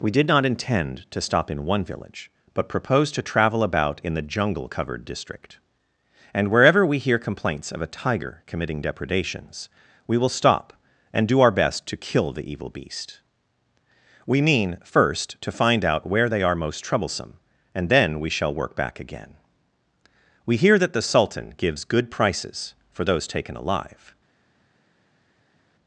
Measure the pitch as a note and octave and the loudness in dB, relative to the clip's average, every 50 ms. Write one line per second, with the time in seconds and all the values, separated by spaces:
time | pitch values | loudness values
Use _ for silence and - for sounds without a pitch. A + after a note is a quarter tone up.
0 | - G#2+ G#2 C3+ D3+ D3+ D#3+ C#3+ C3 C3 A#2+ - - - B2 F#2+ D2+ C2+ B1+ - | -2 2 2 2 4 4 4 4 4 2 -2 -2 -2 0 0 0 0 -2 -6 -10
1 | - _ - G2 - - - E2+ D#2 - D#2 C#2+ C#2+ D#2+ G2+ G#2 F2+ - C2 A1 | -14 _ -8 -8 -4 0 0 0 0 -2 -6 -6 -2 0 0 0 -2 -4 -8 -12
2 | - - - - - - _ _ _ _ _ A2+ A2+ - - F#2 - - C3 C#3 | -14 -18 -18 -20 -20 -20 _ _ _ _ _ -4 -4 -2 -4 -6 -2 2 2 2
3 | D3+ D3 - - - - - A#2 A2 A2 A2 A2+ A2 F#2+ F2 D#2+ D2+ D2 D2 - | 2 0 -2 -6 -6 0 2 2 2 4 2 0 0 2 2 2 2 0 -2 -4
4 | - E2+ D#2+ D#2+ D2+ D2 - G#2 G2+ G#2 F#2 D2 C2 B1+ - - C#2+ C2 B1+ A#1+ | -6 -4 -4 -4 -4 -4 -4 -2 -2 -2 -2 -4 -8 -8 -6 -6 -6 -6 -6 -10
5 | A#1+ C2+ C#2 - - - - - - _ - _ _ _ _ _ _ _ _ _ | -10 -12 -12 -12 -12 -14 -14 -16 -16 _ -20 _ _ _ _ _ _ _ _ _
6 | _ _ _ _ _ - - G2+ G2+ G2+ G#2 A#2+ B2+ D3+ E3 G3+ F#3+ D#3 D3 C#3 | _ _ _ _ _ -6 -2 -2 0 4 6 8 8 8 8 6 2 2 0 0
7 | - C3+ A#2+ A2+ - A#2 G2+ - - G2 D2+ D2 - - - D2 E2 - - - | 2 0 0 2 0 -6 -6 -2 -2 -2 -2 -4 -8 -10 -6 -6 -6 -8 -8 -6
8 | - C3 A#2 F#2+ - C2 - - _ - - E2+ E2 D#2 D#2 D2 D2 D2+ D2 - | -4 -2 -2 -2 -4 -8 -12 -16 _ -8 -6 -4 -4 -4 -4 -4 -4 -6 -6 -6
9 | D2 C#2 - F#2+ E2+ - - - - - - - - - _ _ _ _ _ _ | -4 -2 -2 -2 -2 -2 -8 -10 -14 -16 -16 -16 -18 -18 _ _ _ _ _ _
10 | _ - A2+ A#2+ B2 B2+ - - - C3+ F#2+ - - - - _ _ _ _ _ | _ -2 0 0 0 0 -2 4 4 4 4 4 -2 -12 -20 _ _ _ _ _
11 | _ _ - A2 A2 G#2 B2+ C3+ B2+ A#2 G2 F#2+ E2 C2+ - - _ - - - | _ _ 0 0 2 4 6 6 6 6 6 4 2 2 0 -4 _ -10 -12 -10
12 | - - - C3 F#2 C#2+ B1+ - - - D2 C2 - B1+ - C#2 C2+ - - - | -10 -2 0 0 0 0 -6 -8 -8 -10 -10 -10 -10 -12 -12 -14 -16 -14 -14 -14
13 | - - - _ _ _ _ _ _ _ _ _ _ _ _ _ _ _ _ _ | -14 -16 -18 _ _ _ _ _ _ _ _ _ _ _ _ _ _ _ _ _
14 | _ _ _ _ _ - B2+ C#3 C#3+ D#3+ D3+ A#2 G2+ F2+ E2+ - - - - D3+ | _ _ _ _ _ 0 2 2 4 4 2 2 2 0 -4 -8 -12 0 2 2
15 | G#2+ C#2+ D2 - - - - _ - - - - A#2 A#2 A#2 A2 F2+ E2 D#2 D2+ | 2 2 0 -4 -8 -10 -12 _ -10 -10 -2 0 2 2 2 2 2 2 0 0
16 | - F2 F#2+ A2 A#2+ A#2+ A2 G#2 F#2 F2 F2 E2+ D#2+ D2+ D2+ - - - C#3+ A#2+ | -2 0 0 0 2 2 0 0 2 2 0 0 -2 -4 -6 -8 -6 -4 -2 -2
17 | F2+ C#2+ - - A#1 - - _ _ _ _ _ _ _ _ F#2+ F2+ E2 B2+ C#3 | -2 -4 -6 -10 -12 -14 -20 _ _ _ _ _ _ _ _ -4 0 4 4 4
18 | A2+ D#2+ D2+ D2+ D#2 D#2+ - - E2 D2+ C#2+ D#2 C2+ - - - C#2 A#1+ - - | 4 2 -2 -4 -4 -4 -4 -2 -2 -2 -2 -4 -6 -6 -4 -6 -6 -6 -6 -12
19 | C2+ B1+ D#2 A1+ G#1 - - _ _ _ _ _ _ _ _ _ _ _ _ _ | -16 -14 -14 -16 -16 -20 -20 _ _ _ _ _ _ _ _ _ _ _ _ _
20 | _ _ _ _ _ _ _ _ _ - A#2+ A2 D3+ G3+ G#3+ G3 F3+ - - A#2 | _ _ _ _ _ _ _ _ _ -2 2 4 6 6 6 6 4 0 0 -4
21 | G#2 - - B2+ G#2+ - - - - A1 - - G2+ E2+ D2+ C#2+ - _ - A#2 | -2 4 4 4 4 4 -2 -10 -12 -12 -8 -2 -2 -2 -2 -4 -6 _ 0 0
22 | B2 A#2+ - - A#2 G2+ F#2 - - - - - - - _ _ _ _ _ - | 0 0 -2 0 0 0 0 -2 -10 -12 -12 -14 -14 -14 _ _ _ _ _ -4
23 | F2+ F#2+ F2+ D2+ - - - F2 - - C#2 A#1 B1 D#2+ G2 D2 - - - _ | 0 0 0 0 -2 -4 -6 -6 -6 -6 -12 -8 -4 -4 -4 -4 -4 -10 -20 _
24 | _ - _ _ _ _ _ _ _ _ _ _ _ _ _ _ _ _ _ _ | _ -20 _ _ _ _ _ _ _ _ _ _ _ _ _ _ _ _ _ _
25 | _ _ _ _ _ _ _ _ _ _ _ _ _ _ _ _ _ | _ _ _ _ _ _ _ _ _ _ _ _ _ _ _ _ _